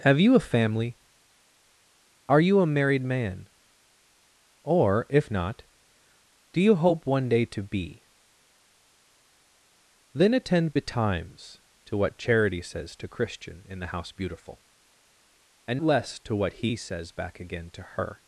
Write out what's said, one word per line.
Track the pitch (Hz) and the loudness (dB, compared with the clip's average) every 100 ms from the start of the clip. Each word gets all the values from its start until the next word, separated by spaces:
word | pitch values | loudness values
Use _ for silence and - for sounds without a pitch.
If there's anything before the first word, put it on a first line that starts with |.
Have | 139 139 | 4 6
you | 214 | 6
a | 262 | 6
family? | - 117 113 110 117 - _ _ _ _ _ _ _ _ _ _ _ _ - | 4 0 2 0 -4 -8 _ _ _ _ _ _ _ _ _ _ _ _ 2
Are | 147 | 4
you | 175 196 | 6 4
a | |
married | 170 143 139 139 | 4 2 2 0
man? | 127 131 107 92 92 _ _ _ _ _ _ _ _ _ _ _ | 0 -2 -2 -6 -14 _ _ _ _ _ _ _ _ _ _ _
Or, | - 175 110 101 - | -2 2 4 2 2
if | 143 - | 0 2
not, | 101 87 - _ _ _ _ _ _ _ _ _ | -4 -4 -6 _ _ _ _ _ _ _ _ _
do | 165 | 0
you | 202 | 2
hope | 190 175 170 | 4 2 2
one | - 135 127 | 0 -2 2
day | 117 | 2
to | 117 - | 2 -4
be? | 101 101 82 - _ _ _ _ _ _ _ _ _ _ _ _ _ _ _ _ _ _ _ _ _ | -6 -6 -6 -12 _ _ _ _ _ _ _ _ _ _ _ _ _ _ _ _ _ _ _ _ _
Then | 127 196 | 0 2
attend | 254 - 175 165 | 2 0 0 0
betimes | 143 - 120 107 90 85 - - - _ _ | -2 -4 -2 0 -2 -6 -18 -20 -20 _ _
to | - 104 | -8 -2
what | 98 - | -2 -2
Charity | - 113 104 90 | 0 2 2 -2
says | - 87 87 | -8 -12 -12
to | - 101 | -14 -16
Christian | - 113 - - 85 95 | -8 -8 -8 -16 -18 -16
in | 95 | -12
the | 90 | -10
House | 87 - | -10 -12
Beautiful, | - 92 85 - - _ _ _ _ _ _ _ _ _ _ - | -10 -10 -10 -16 -20 _ _ _ _ _ _ _ _ _ _ -6
and | 127 | -2
less | 160 135 - - | 2 0 -2 -16
to | - | -6
what | 104 92 | -2 -2
he | - 113 | -2 -4
says | 113 - 87 85 | -4 -8 -10 -10
back | - 90 - | -10 -10 -12
again | 90 90 85 | -12 -12 -12
to | - | -16
her. | 92 - 87 - | -12 -8 -8 -8